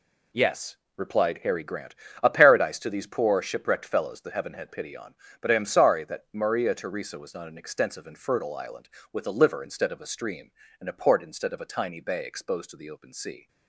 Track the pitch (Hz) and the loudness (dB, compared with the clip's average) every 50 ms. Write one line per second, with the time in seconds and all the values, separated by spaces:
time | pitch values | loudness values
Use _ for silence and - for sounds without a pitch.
0 | _ _ _ _ _ _ _ 113 123 95 67 - - - - _ _ _ _ - | _ _ _ _ _ _ _ 2 2 2 2 -4 -12 -14 -14 _ _ _ _ -10
1 | 95 - - 110 - 85 85 - - 107 92 82 78 - 90 80 67 64 - _ | -10 0 2 2 2 2 0 -2 -2 -2 -2 -2 -4 -8 -10 -10 -10 -14 -20 _
2 | - - - - - 127 - - 156 143 123 101 92 78 78 - - 113 101 101 | -20 -20 -8 2 2 2 8 10 10 10 10 8 4 0 -2 -6 -6 -4 -4 -4
3 | 92 - - - 120 107 101 92 87 - - 113 - - 98 - - - - 95 | -6 -6 -2 0 2 4 4 2 0 -2 -6 -4 0 0 -2 -2 -2 -2 -2 0
4 | 80 62 60 - _ 87 - 104 - - - - 78 _ - - 82 73 69 60 | 0 -2 -10 -12 _ -8 -6 -6 -6 -6 -10 -12 -14 _ -10 -10 -10 -10 -10 -14
5 | 55 - _ _ - - - _ - 107 117 110 104 - - 180 151 117 90 80 | -16 -18 _ _ -20 -20 -20 _ 0 0 2 2 0 2 4 6 6 6 4 2
6 | 78 - 78 - _ _ - 107 107 107 113 120 120 107 92 - - 98 92 104 | -4 -8 -10 -10 _ _ -6 -2 0 0 0 2 0 0 -2 -2 -6 -8 -8 -8
7 | 95 - - 76 73 71 - 90 85 80 80 82 - - - - 120 101 - - | -8 -10 -12 -14 -14 -14 -14 -14 -14 -12 -14 -16 -14 -10 -2 -2 -2 -2 -4 -12
8 | 73 80 78 - - - 131 110 90 76 73 67 65 58 58 62 _ _ - - | -16 -16 -20 -10 -2 -2 0 0 -2 -6 -8 -8 -10 -10 -12 -16 _ _ -20 -20
9 | - _ - 104 - 104 95 117 151 131 - 69 67 - - - 107 92 87 76 | -20 _ -8 -6 -4 -4 4 4 4 4 4 -4 -10 -12 -2 -2 -2 -2 -2 -10
10 | 76 - - - 120 110 87 71 64 _ _ _ - - - _ 92 90 - _ | -10 -12 -10 -8 -6 -8 -8 -10 -14 _ _ _ -20 -20 -20 _ -12 -12 -10 _
11 | - 147 117 92 87 80 78 - - 92 95 85 82 - - 120 104 92 85 82 | 4 4 4 4 2 -8 -10 -6 -6 -6 -6 -8 -12 -10 -6 -6 -6 -6 -8 -10
12 | 73 - 92 85 67 64 - - - - 95 85 - - - 69 73 76 76 - | -6 -6 -6 -6 -6 -8 -12 -12 -6 -6 -6 -6 -6 -12 -16 -16 -14 -14 -14 -16
13 | - 65 - - - 101 69 - _ _ _ _ _ | -18 -18 -16 -12 -10 -10 -12 -12 _ _ _ _ _